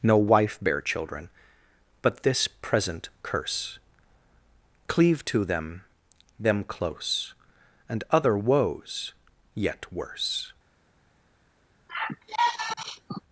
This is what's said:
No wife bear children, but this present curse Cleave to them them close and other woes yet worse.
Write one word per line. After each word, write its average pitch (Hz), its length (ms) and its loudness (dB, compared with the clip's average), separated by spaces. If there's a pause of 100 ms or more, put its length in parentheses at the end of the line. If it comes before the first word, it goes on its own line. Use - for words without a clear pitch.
No 110 140 8
wife 107 420 4
bear 76 220 0
children, 80 480 -6 (720)
but - 220 0
this - 240 2
present - 600 -4 (120)
curse - 560 -6 (1080)
Cleave 170 380 4
to 107 200 2
them 85 380 -4 (560)
them 104 240 2
close - 720 -6 (520)
and 113 240 -4
other 143 240 4
woes 107 800 0 (400)
yet 95 400 -4
worse. - 600 -8 (2750)